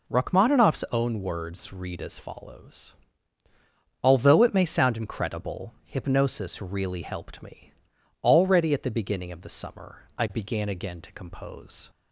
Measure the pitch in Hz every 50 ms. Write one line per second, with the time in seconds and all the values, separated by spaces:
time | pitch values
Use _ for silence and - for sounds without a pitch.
0 | _ _ - 127 127 - - 185 214 254 294 254 226 170 - - - - - 117
1 | 117 120 117 104 92 92 85 85 82 82 90 - - - 98 92 92 90 90 85
2 | 80 78 - - - - - - - 62 62 - - 139 - - - - - _
3 | _ _ _ _ _ _ _ _ _ _ _ _ _ _ _ _ _ _ _ _
4 | - 131 135 123 117 139 143 180 240 226 - 196 185 - - - 135 127 113 110
5 | 110 - - - 87 82 87 82 - 85 - 87 98 113 _ _ _ _ - 135
6 | - 139 131 135 139 131 - - 98 90 - - 104 90 98 98 95 92 90 87
7 | 82 - 92 85 85 - - - - - - _ - - _ _ _ _ _ _
8 | _ _ _ _ - 120 135 165 190 185 190 175 160 156 147 131 - 127 107 117
9 | 101 - 101 90 90 87 87 87 92 - - - - 82 - - 87 - - -
10 | - _ _ - 117 110 - 113 98 - 113 107 104 101 98 87 - 90 87 85
11 | - - - - 90 85 - - 90 90 85 80 85 - - - - - _ _
12 | _ _